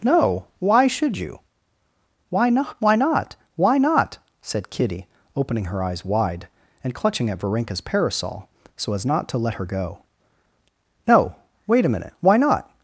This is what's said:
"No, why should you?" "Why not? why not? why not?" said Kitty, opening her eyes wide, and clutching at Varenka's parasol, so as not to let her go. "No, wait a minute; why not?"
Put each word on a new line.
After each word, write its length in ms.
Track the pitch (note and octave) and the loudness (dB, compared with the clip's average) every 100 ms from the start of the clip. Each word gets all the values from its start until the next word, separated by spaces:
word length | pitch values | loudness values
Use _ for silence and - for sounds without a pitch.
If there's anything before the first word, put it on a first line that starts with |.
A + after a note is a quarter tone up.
"No, 440 | A#3 E4+ G2+ F#2 - _ | 2 2 2 0 -8 _
why 280 | F#3+ A3+ C4 | 2 4 4
should 300 | - D4 B2+ | 2 -2 -2
you?" 220 | D#2+ - _ _ _ _ _ _ _ _ _ | -8 -10 _ _ _ _ _ _ _ _ _
"Why 200 | F3+ A#3+ | 0 2
not? 260 | A#3+ C4+ - | 0 -2 -2
why 160 | G#3+ | 2
not? 400 | A3 D4 C#4 - - _ | 2 2 0 -4 -16 _
why 220 | - F#3+ C#4 | 0 2 4
not?" 400 | C#4 E4 G#2 - _ _ | 4 2 0 -6 _ _
said 280 | - G#2+ - | -6 -6 -6
Kitty, 380 | - A#2+ F2+ - _ _ | -4 -2 -4 -10 _ _
opening 300 | - C3+ A#2 | -4 -2 -2
her 180 | F2+ F#2+ | -2 -4
eyes 200 | F#2 F2+ | -4 -4
wide, 440 | F#2 G#2+ G2 F2 - _ _ _ | -2 0 0 -4 -12 _ _ _
and 120 | B2+ | -8
clutching 340 | B2 G#2+ - A#2 | -2 -2 0 -4
at 100 | F2 | -2
Varenka's 420 | G2+ A2 A#2 F#2+ | -2 -2 -2 -8
parasol, 680 | - G3+ C#3+ - F2+ - - _ - | -4 -2 0 -2 -8 -10 -16 _ -20
so 180 | - - | -10 -6
as 120 | G2+ | -4
not 240 | B2 D3+ - | -2 -2 -2
to 100 | B2 | -4
let 160 | A2+ | -4
her 120 | G2+ F#2 | -4 -6
go. 340 | F#2+ F2 F2 _ _ _ _ _ _ _ _ _ _ - | -4 -6 -10 _ _ _ _ _ _ _ _ _ _ 4
"No, 280 | A3+ F#2 - _ _ - | 4 4 -6 _ _ 0
wait 180 | A#3+ | 2
a 60 | F3 | 2
minute; 240 | G#2 - _ | 0 -6 _
why 180 | F3+ A3 | 4 4
not?" 340 | C#4+ - - _ | 2 0 -4 _